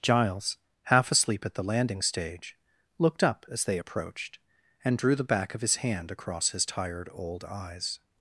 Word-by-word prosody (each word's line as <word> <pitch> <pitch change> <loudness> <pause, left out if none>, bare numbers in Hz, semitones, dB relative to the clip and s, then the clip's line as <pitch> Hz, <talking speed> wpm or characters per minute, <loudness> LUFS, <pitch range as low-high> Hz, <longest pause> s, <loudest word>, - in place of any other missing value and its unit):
Giles, 110 -5 +2 0.3
half 125 0 +6
asleep 105 -3 +5
at - - -5
the - - -4
landing 110 0 0
stage, 85 -2 -2 0.4
looked 165 -1 +2
up - - +3
as 115 - 0
they 95 -3 -1
approached, 85 - -8 0.4
and 125 -1 +2
drew 130 +3 +4
the 140 - -2
back 100 -7 0
of - - -9
his 115 -2 +5
hand 100 - -4
across 90 -2 -1
his - - +1
tired 90 -2 -6
old 85 -1 -9
eyes. 90 -3 -6
100 Hz, 175 wpm, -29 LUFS, 90-120 Hz, 0.4 s, half